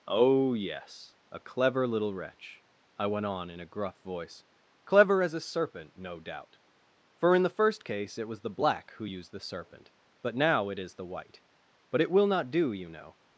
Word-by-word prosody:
'Oh, 135 0 +5
yes, 105 -5 -8 0.2
a - - -12
clever 130 0 +1
little 105 -3 -1
wretch,' 95 - -13 0.3
I 100 - -1
went 105 0 -2
on 95 -3 -5
in 85 0 -14
a 85 - -12
gruff 95 +2 -8
voice, 90 -2 -10 0.4
'clever 200 -1 +7
as 175 -3 0
a 165 - -3
serpent, 160 - -5
no 90 -2 -12
doubt: 80 - -13 0.6
for 175 +2 +5
in 180 - +5
the 180 - +3
first 215 +4 +1
case 100 -1 -6
it 115 -1 -6
was 110 -1 -10
the - - -6
Black - - 0
who 110 - -10
used 95 -5 -10
the - - -13
serpent, - - -12 0.3
but 120 -2 -4
now 145 -7 +3
it 100 - -7
is 90 -1 -10
the 95 - -11
White. 90 +1 -13 0.5
But - - +3
it 165 - +1
will 200 +2 +6
not 180 -9 +1
do, 165 -2 +1
you 95 -4 -9
know. 80 -2 -17
110 Hz, 200 wpm, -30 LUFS, -, 0.6 s, clever